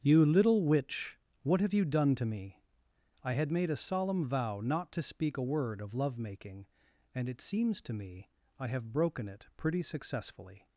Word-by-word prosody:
You 155 +2 +9
little 205 +7 +7
witch, 150 -3 +1 0.2
what 180 +7 +4
have 205 0 +1
you 205 -1 +5
done 145 -3 +4
to 120 -1 -2
me? 100 -3 -7 0.6
I 125 - -2
had 150 +3 0
made 175 0 +1
a 150 - +1
solemn 190 -2 -1
vow 120 -6 -2
not 160 +8 -1
to 170 - -1
speak 150 -1 -3
a 135 - -2
word 125 -6 -1
of 105 0 -9
love 135 +1 -1
making, 100 -3 -10 0.5
and 125 -1 -2
it 125 -1 -7
seems 220 0 0
to - - -7
me 95 -3 -9 0.3
I 130 - -3
have 120 -2 -5
broken 150 -6 0
it 100 +1 -14
pretty 165 +3 0
successfully. 95 - -7
140 Hz, 190 wpm, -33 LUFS, 115-165 Hz, 0.6 s, You